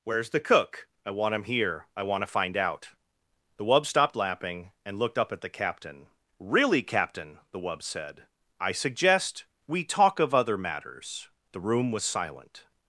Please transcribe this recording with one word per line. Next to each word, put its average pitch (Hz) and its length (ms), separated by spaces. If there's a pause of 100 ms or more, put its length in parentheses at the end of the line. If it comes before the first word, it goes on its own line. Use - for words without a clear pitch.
Where's 113 280
the 156 80
cook? - 480 (180)
I 101 60
want 107 240
him 104 80
here. 101 520
I 101 80
want 98 180
to 101 60
find 92 280
out" 92 340 (680)
The 104 80
wub 139 200
stopped 143 300
lapping 92 560 (140)
and 101 120
looked 113 200
up 117 160
at 95 80
the 92 80
Captain. 76 580 (320)
"Really, 175 420
Captain," 85 580 (120)
the - 80
wub 87 240
said. 73 420 (340)
"I 92 120
suggest 165 720 (220)
we 175 160
talk 196 360
of 143 140
other 117 240
matters." 73 720 (220)
The 92 80
room 117 320
was 107 140
silent. 78 600 (240)